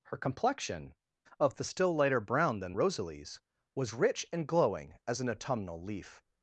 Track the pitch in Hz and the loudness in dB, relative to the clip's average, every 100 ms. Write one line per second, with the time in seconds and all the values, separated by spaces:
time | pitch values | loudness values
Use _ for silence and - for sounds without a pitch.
0 | - 139 135 131 233 277 - 87 69 - | -10 -4 -2 2 0 0 -6 -6 -8 -16
1 | _ _ _ - 143 - 120 - 185 156 | _ _ _ 2 2 2 -8 0 2 4
2 | 139 131 104 127 165 107 92 95 180 160 | 4 4 2 2 2 0 -4 0 0 0
3 | 85 73 71 - _ _ _ - 123 113 | -6 -8 -12 -16 _ _ _ -6 -4 2
4 | 220 - - 170 143 165 131 87 71 - | 2 2 -4 -4 2 4 4 2 -8 -10
5 | - 120 127 107 - 120 92 85 92 101 | -6 -2 -2 -4 -2 -2 -4 -8 -8 -8
6 | - - _ _ | -10 -20 _ _